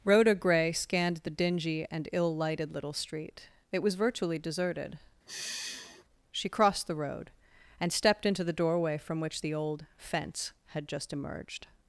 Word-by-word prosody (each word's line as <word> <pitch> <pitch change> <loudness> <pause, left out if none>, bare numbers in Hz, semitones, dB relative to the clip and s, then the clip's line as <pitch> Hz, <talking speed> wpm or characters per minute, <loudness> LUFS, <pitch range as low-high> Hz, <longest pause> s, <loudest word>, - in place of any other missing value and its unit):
Rhoda 215 +2 +9
Gray 170 -4 +4
scanned 175 +1 +1
the 160 +2 -7
dingy 165 -1 0
and 155 -2 -5
ill 170 -2 +2
lighted 155 -1 -2
little 145 +1 -6
street. 155 +2 -6 0.2
It 185 0 0
was 210 -1 +4
virtually 190 -5 0
deserted. 170 +3 -3 1.3
She - - -2
crossed 205 -4 +4
the 170 - -3
road, 150 -2 -6 0.5
and 175 0 +1
stepped 210 -1 +5
into 190 -3 +2
the 170 - 0
doorway 165 -2 +2
from 160 +2 -5
which 160 -1 -3
the 155 -1 -3
old 155 0 -3
"fence" - - -4
had 150 -1 -7
just 145 -2 -6
emerged. 145 -2 -8
165 Hz, 155 wpm, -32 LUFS, 155-180 Hz, 1.3 s, Rhoda